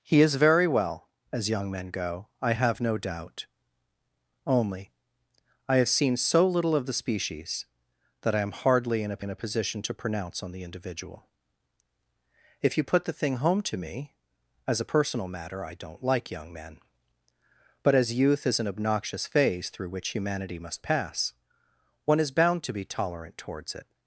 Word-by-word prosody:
He 150 -2 +7
is 155 -2 +6
very 160 +5 +7
well, 155 - -1 0.2
as 110 -4 -1
young 100 -3 -2
men 95 -1 -7
go, 90 +2 -5
I 120 -3 +3
have 115 0 +1
no 115 -2 0
doubt; 85 -3 -8 1.0
only, 100 -7 0 0.8
I 130 - +4
have 125 -2 +5
seen 135 -4 +4
so 165 +9 +5
little 170 -3 +1
of 140 -4 +1
the 130 - -4
species, 105 -10 -3 0.6
that 115 - +1
I 105 - +3
am 100 0 -2
hardly 120 -4 +2
in 105 -1 -4
a 100 - -8
in 100 0 -6
a 95 - -10
position 110 -1 -2
to - - -5
pronounce 105 -7 -4
on 90 - -8
the 90 0 -10
individual. 90 -1 -11 1.4
If - - +2
you 155 - +4
put 175 +5 +2
the 165 - -3
thing 145 -3 -1
home 170 +10 +2
to - - -3
me 120 - -9 0.5
as 110 - +1
a 115 - -6
personal 150 -11 +1
matter, 90 +2 -8
I 80 - -10
don't 85 +4 -14
like 130 -1 +1
young 80 +2 -10
men; 80 -1 -14 1.0
but 140 - +6
as 120 -2 +3
youth 145 +2 +4
is 125 -5 +3
an 115 - -2
obnoxious 105 +1 -2
phase 115 - +2
through 95 -3 -8
which 95 0 -5
humanity 100 -4 -4
must 85 -1 -8
pass, - - -1 0.7
one 150 +1 +5
is 155 -4 +1
bound 170 +2 +4
to - - -4
be 100 -2 -5
tolerant 85 -4 -6
towards - - -8
it. - - -14
110 Hz, 180 wpm, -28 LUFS, 95-135 Hz, 1.4 s, He